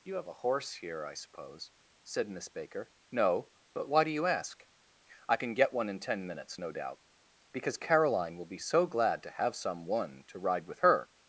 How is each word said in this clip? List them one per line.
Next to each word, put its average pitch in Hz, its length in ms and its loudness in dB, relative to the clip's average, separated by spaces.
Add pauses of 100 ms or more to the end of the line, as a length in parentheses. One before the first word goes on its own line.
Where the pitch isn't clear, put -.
"You 190 120 -8
have 87 120 -4
a 82 60 -10
horse 131 420 0
here, 80 300 -8
I 71 80 -8
suppose?" 73 580 -14 (320)
said 113 260 -4
Miss 92 200 -10
Baker. - 420 -8 (200)
"No; 104 400 4 (220)
but - 140 -4
why 151 160 6
do 156 80 0
you 151 140 0
ask? 139 420 -2 (640)
I 117 80 6
can 120 160 -4
get 131 200 4
one 117 160 0
in 98 100 -6
ten 98 260 -4
minutes, 85 340 -10
no 85 140 -6
doubt." 69 280 -8 (520)
"Because 131 240 -4
Caroline 101 640 2
will 87 80 -8
be 90 120 -10
so 170 280 2
glad 113 380 2
to 85 60 -10
have 113 240 -2
some 87 320 -4
one 82 420 -2
to - 100 -14
ride 90 280 0
with - 140 -12
her." 139 300 4 (200)